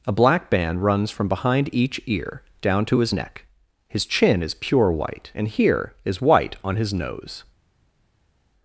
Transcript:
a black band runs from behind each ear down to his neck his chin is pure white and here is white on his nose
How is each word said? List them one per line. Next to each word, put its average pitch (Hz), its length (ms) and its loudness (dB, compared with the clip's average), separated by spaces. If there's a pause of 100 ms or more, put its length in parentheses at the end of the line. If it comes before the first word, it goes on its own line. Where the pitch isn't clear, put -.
a 113 40 -2
black 123 380 2
band 87 340 0
runs 101 280 2
from 98 160 -4
behind 127 440 0
each 123 360 -2
ear - 340 -6 (200)
down 101 240 0
to 123 140 0
his 117 140 0
neck - 340 -6 (420)
his - 180 -6
chin 117 360 2
is 78 120 -4
pure 113 380 2
white - 420 -6
and 104 140 -4
here 113 460 0 (100)
is 98 180 -4
white 127 420 4
on 95 120 -2
his 107 160 -2
nose 69 540 -8 (1200)